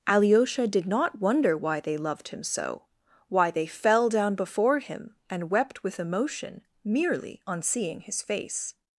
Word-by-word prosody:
Alyosha 215 +5 +5
did 200 -3 0
not 290 - 0
wonder 215 - +3
why 155 0 -2
they 150 0 -3
loved 150 -1 -6
him - - -12
so, - - -4 0.5
why 180 -2 +4
they 160 -1 -2
fell 225 +7 +4
down 205 -2 +1
before 210 +9 +2
him 225 -5 -10
and 175 -1 -6
wept 255 +3 0
with 195 -1 -5
emotion 190 - -4 0.2
merely 265 +12 -1
on 180 -3 -5
seeing 175 -1 -1
his - - -3
face. - - -4
205 Hz, 160 wpm, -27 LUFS, 175-230 Hz, 0.5 s, Alyosha